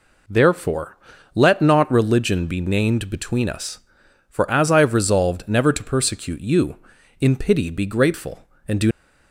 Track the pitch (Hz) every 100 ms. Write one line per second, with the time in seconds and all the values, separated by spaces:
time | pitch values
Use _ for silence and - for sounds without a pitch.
0 | _ _ _ 104 156 175 - 78 78 _
1 | - - _ 110 151 196 151 151 151 120
2 | 110 123 117 92 85 90 90 98 107 117
3 | 101 107 - 123 110 - - - _ _
4 | _ _ _ - - 127 156 156 143 113
5 | 101 98 90 90 - 113 139 143 - 131
6 | - - - 85 101 170 73 - _ _
7 | _ _ 135 131 - 180 82 82 101 110
8 | 147 160 - - _ _ - 107 107 -
9 | _ _ _